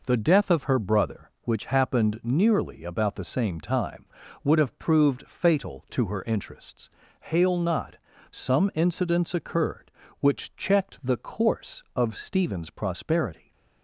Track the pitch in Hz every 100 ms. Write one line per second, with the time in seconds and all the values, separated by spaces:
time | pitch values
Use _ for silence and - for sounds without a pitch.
0 | - 120 107 190 - 165 - 131 92 107
1 | 87 - - _ - 113 - 135 131 123
2 | 107 107 117 143 220 202 80 67 85 90
3 | 107 - - 135 110 82 - 127 90 -
4 | - - - - 135 156 139 _ - 160
5 | 151 131 - - 175 156 85 67 _ -
6 | 98 98 117 110 - - - - - _
7 | - _ - 165 185 175 170 147 - -
8 | _ - - - - 165 196 - 175 -
9 | 170 170 170 170 - - 117 - _ _
10 | - _ 139 - - - - 196 - -
11 | 127 123 - - 226 - - - _ -
12 | 117 107 - 190 170 92 80 - 98 87
13 | - 170 117 - _ _ _ _